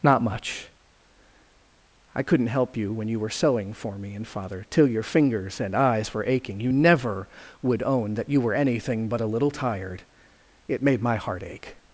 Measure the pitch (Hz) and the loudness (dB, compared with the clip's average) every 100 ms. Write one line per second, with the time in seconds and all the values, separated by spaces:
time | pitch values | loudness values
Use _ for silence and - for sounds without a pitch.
0 | 147 127 117 - - - - _ _ _ | 6 6 2 -4 -8 -10 -14 _ _ _
1 | _ _ _ _ _ _ _ _ _ _ | _ _ _ _ _ _ _ _ _ _
2 | _ 123 135 156 117 131 123 117 101 110 | _ -6 0 2 2 0 0 -2 -4 -4
3 | 107 113 107 - 156 120 98 110 113 98 | -4 -2 -4 0 2 2 -2 -8 -10 -8
4 | 101 101 113 104 92 95 - - 143 110 | -10 -10 -10 -8 -8 -10 -2 4 4 2
5 | - 160 143 110 95 - 101 107 135 110 | 0 2 2 2 -6 -6 -2 2 2 2
6 | 107 110 107 131 - 101 120 135 165 165 | -2 -4 0 -2 -2 -4 0 4 6 4
7 | 123 95 95 - - - 127 117 131 135 | 2 -6 -8 -16 -20 -4 0 0 2 0
8 | 104 107 113 139 117 104 139 117 - 113 | 0 -4 0 2 2 2 2 0 -2 -2
9 | 110 120 113 113 143 139 131 101 95 90 | -2 -2 0 0 0 0 -4 -4 -8 -12
10 | - _ _ _ _ _ - 139 139 127 | -14 _ _ _ _ _ -6 0 2 2
11 | 117 110 - 90 90 - - - _ | 2 0 -2 -6 -8 -12 -16 -20 _